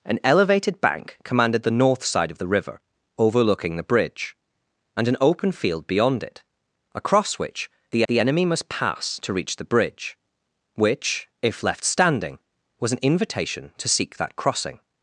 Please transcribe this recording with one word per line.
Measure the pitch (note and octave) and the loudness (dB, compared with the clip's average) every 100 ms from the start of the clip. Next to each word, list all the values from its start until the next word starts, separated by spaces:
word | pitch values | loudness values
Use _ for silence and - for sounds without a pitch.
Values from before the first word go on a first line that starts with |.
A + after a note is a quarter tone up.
An | - A2 | -6 -2
elevated | C3 E3+ G3 G3 G3+ E3+ | 4 4 4 2 0 0
bank | A2 D#2 - - | 0 -2 -12 -20
commanded | - B2 A#2 A2+ | -2 2 2 2
the | A#2 A2+ | 0 4
north | C3 B2+ | 4 2
side | - - D#2+ | -2 -2 -2
of | D#2+ | -4
the | F2+ | -2
river, | G2 D#2+ - _ _ _ - | -2 -2 -16 _ _ _ 0
overlooking | A2 A#2+ A2+ G2 F2 | 2 4 2 2 -2
the | E2 E2+ | -6 0
bridge, | A#2 D#2+ - - _ _ _ _ _ _ - | 0 0 -4 -14 _ _ _ _ _ _ -2
and | A#2 | -2
an | C3 | 4
open | C#3 F3 G3 | 2 2 -4
field | F3 G2 E2 | -2 -4 -4
beyond | - F#2 B2 B2 | -2 0 2 0
it, | - - _ _ _ _ _ | -6 -14 _ _ _ _ _
across | - - G3+ G3 - | -10 0 0 0 -6
which | F2 - - _ _ | -6 -8 -14 _ _
the | A#2 A2 | 0 2
the | A#2 | 2
enemy | A#2 D#3 F3+ | 2 2 0
must | E3 - | -2 -6
pass | - A2 - - - | -4 -4 -4 -8 -8
to | - | -4
reach | F#2 - - | -4 -4 -10
the | |
bridge, | E2 A#2 F#2 - - - _ _ _ _ _ | 0 2 0 -4 -14 -14 _ _ _ _ _
which, | - G#2+ - - - - _ | 0 0 2 -4 -8 -10 _
if | A#2 - | -4 0
left | - - | -4 -2
standing, | - - F3+ C3 D#2+ C2+ _ _ _ _ | -4 2 2 2 -4 -10 _ _ _ _
was | A#2 | -4
an | B2 | 0
invitation | C3 F3 G#3+ G2 E2 - C#2 - | 2 2 0 -4 -6 -8 -14 -10
to | B2 | -4
seek | - F#2+ - | -2 -2 -4
that | D#2+ - | -8 -2
crossing. | C#3 B2 D2 B1+ _ _ | -4 -2 -8 -12 _ _